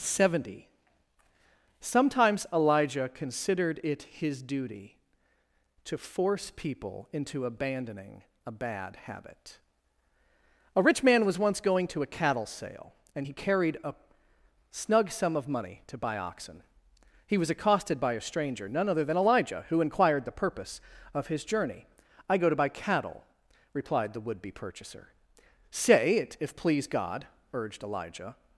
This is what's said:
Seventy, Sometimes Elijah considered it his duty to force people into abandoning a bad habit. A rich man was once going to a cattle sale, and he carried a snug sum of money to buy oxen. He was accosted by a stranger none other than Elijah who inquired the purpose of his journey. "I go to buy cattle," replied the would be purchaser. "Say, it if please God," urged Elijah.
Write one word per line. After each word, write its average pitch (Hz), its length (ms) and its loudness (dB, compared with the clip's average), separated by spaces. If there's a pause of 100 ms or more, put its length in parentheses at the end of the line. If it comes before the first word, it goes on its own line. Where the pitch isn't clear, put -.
Seventy, 175 640 0 (1120)
Sometimes 240 720 4
Elijah 147 560 4
considered 165 760 -2
it 147 180 -2
his 143 400 -4
duty 123 560 -8 (880)
to - 100 -4
force - 600 -2
people 104 580 -8
into 139 320 -4
abandoning 113 800 -6 (240)
a 123 40 -8
bad 104 520 -6
habit. - 560 -16 (1160)
A 190 60 8
rich 262 220 6
man 240 200 8
was 190 140 2
once 202 240 2
going 185 280 2
to 151 120 -4
a 135 60 -2
cattle 127 400 0
sale, - 460 -12 (200)
and 139 140 -6
he 139 80 -10
carried 180 500 0
a 143 100 -6 (800)
snug 214 400 2
sum 165 240 0
of 143 140 -2
money 104 400 -6
to 135 80 -12
buy 110 200 -4
oxen. 87 460 -10 (640)
He 208 100 2
was 165 140 0
accosted 180 480 2
by 123 140 0
a 110 80 -4
stranger 127 480 -4
none 160 180 -2
other 160 160 0
than 151 140 0
Elijah 185 520 2
who 165 120 2
inquired 156 440 2
the - 60 -8
purpose - 500 -6 (320)
of 143 140 -4
his 151 160 -4
journey. 170 440 -4 (420)
"I 196 80 4
go 175 120 4
to 151 60 4
buy 143 140 4
cattle," 143 560 -2 (480)
replied 120 400 0
the 113 80 -6
would 107 200 -6
be 98 120 -10
purchaser. - 560 -12 (640)
"Say, 185 480 4
it - 200 -6
if 147 160 -6
please 147 320 0
God," 104 400 -4 (260)
urged 110 300 -8
Elijah. 95 540 -10 (220)